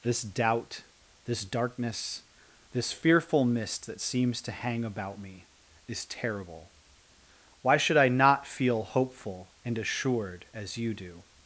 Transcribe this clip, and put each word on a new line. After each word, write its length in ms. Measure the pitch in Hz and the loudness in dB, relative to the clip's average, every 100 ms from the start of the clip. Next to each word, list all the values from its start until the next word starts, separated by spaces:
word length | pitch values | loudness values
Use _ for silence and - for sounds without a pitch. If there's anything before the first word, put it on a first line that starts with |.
This 200 | 120 120 | 0 -2
doubt, 600 | 107 95 113 117 - - - _ _ - | -4 0 2 2 -2 -16 -18 _ _ -16
this 200 | - 117 | -6 -6
darkness, 760 | 98 120 120 123 120 110 - - - - - - - | -2 -2 -2 -2 -6 -4 -8 -10 -14 -20 -20 -20 -6
this 180 | 127 - | -4 -4
fearful 540 | - 160 165 165 151 | 0 4 4 4 2
mist 400 | 123 117 107 - - | 4 2 -2 -8 -8
that 140 | - | -8
seems 400 | - 127 123 117 | -4 0 0 -2
to 100 | - | -8
hang 320 | - 123 117 | -6 -4 -4
about 380 | 113 104 98 101 | -4 -6 -8 -10
me, 260 | 98 92 - _ _ - - | -14 -16 -20 _ _ -20 -10
is 180 | - | -10
terrible. 680 | - - 117 101 87 80 85 - _ - _ - - - - - | -8 -6 -4 -4 -8 -16 -18 -20 _ -20 _ -20 -20 -20 -20 -2
Why 160 | 123 147 | 4 4
should 200 | - 156 | 6 6
I 100 | 135 | 6
not 400 | 127 135 139 - | 8 6 6 0
feel 360 | - 127 113 | 0 2 2
hopeful 680 | 101 127 131 - 107 92 92 - | 0 0 0 -4 -12 -12 -14 -12
and 140 | 123 113 | -6 -4
assured 680 | 104 - 135 120 98 90 - | -4 -2 0 0 -2 -10 -14
as 240 | 113 101 117 | -12 -10 -4
you 160 | 117 | -4
do? 300 | 104 90 85 - - | -4 -10 -16 -20 -20